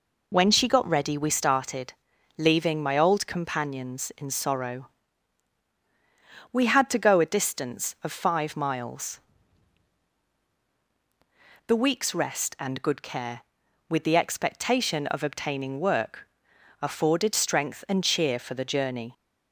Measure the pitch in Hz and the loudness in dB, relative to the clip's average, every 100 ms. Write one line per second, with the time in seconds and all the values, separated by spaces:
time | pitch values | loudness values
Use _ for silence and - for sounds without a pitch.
0 | _ _ _ 180 190 208 240 262 - 156 | _ _ _ 4 6 4 4 2 4 0
1 | 143 147 151 - 151 131 - 135 127 - | 0 -2 0 0 2 2 0 -8 -10 -16
2 | _ _ _ - 160 160 165 156 143 139 | _ _ _ 2 4 4 2 -2 0 4
3 | 170 202 - 180 165 160 147 135 127 131 | 4 4 0 -6 -4 -4 -4 -6 -8 -8
4 | - - 139 - 147 135 123 123 131 _ | -10 -10 -6 -4 -2 -2 -4 -8 -14 _
5 | _ _ _ _ _ _ _ _ _ _ | _ _ _ _ _ _ _ _ _ _
6 | _ _ _ - - 247 233 262 254 226 | _ _ _ -20 -6 0 4 4 4 4
7 | 208 185 156 202 - - 127 123 - - | 6 6 4 0 -2 -4 -8 -6 -8 -8
8 | 156 - 185 165 151 - 139 127 120 131 | -10 -2 -2 0 -4 -4 -4 -4 -8 -10
9 | - - _ _ _ _ _ _ _ _ | -12 -12 _ _ _ _ _ _ _ _
10 | _ _ _ _ _ _ _ _ _ _ | _ _ _ _ _ _ _ _ _ _
11 | _ _ _ _ - - - 233 269 - | _ _ _ _ -20 -20 0 2 2 0
12 | - 175 135 - - - 135 131 - 139 | -4 -2 -2 -2 -6 -6 -6 -2 -2 -2
13 | - 139 120 120 _ _ _ _ _ 160 | -6 -8 -8 -10 _ _ _ _ _ -2
14 | 160 165 - - - - - 254 - 156 | 2 2 2 -4 -4 -4 0 0 0 -2
15 | 143 147 147 - 151 139 135 135 190 135 | -2 -4 -4 -4 -6 -4 -4 -2 0 0
16 | 110 - - _ _ _ - _ 143 - | -2 -10 -20 _ _ _ -20 _ -8 0
17 | 156 165 214 - - 156 143 - - 190 | 2 2 2 0 0 0 0 -8 -2 0
18 | 175 - 156 123 - 127 127 143 135 123 | 2 0 0 -2 -6 -8 -2 -2 -2 -4
19 | 117 - _ _ _ | -10 -16 _ _ _